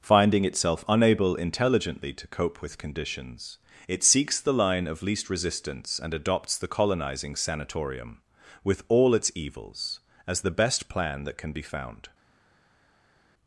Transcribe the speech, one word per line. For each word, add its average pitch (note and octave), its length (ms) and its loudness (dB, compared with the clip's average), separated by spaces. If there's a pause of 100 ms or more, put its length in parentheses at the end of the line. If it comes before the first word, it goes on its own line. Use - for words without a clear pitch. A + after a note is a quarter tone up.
Finding G2+ 440 6
itself E2+ 420 0
unable G#2+ 480 4
intelligently F2 760 -2
to - 160 -16
cope - 320 -4
with - 160 -12
conditions, C#2 840 -10 (300)
it F#2 140 -2
seeks - 360 4
the C#3+ 140 0
line F#2 340 2
of D#2 160 -6
least G2+ 260 -4
resistance D#2+ 720 -4
and D#2+ 120 -6
adopts E2 440 -2
the - 120 -6
colonizing D2 680 -2
sanatorium, C#2 840 -6 (440)
with G2 240 0
all B2 260 6
its A2 220 2
evils, B1+ 640 -10 (260)
as F#2 160 -2
the F#2+ 100 0
best G#2+ 360 0
plan D2 380 -4
that C#2+ 120 -8
can - 140 -8
be D2+ 120 -8
found. A#1+ 460 -12 (1400)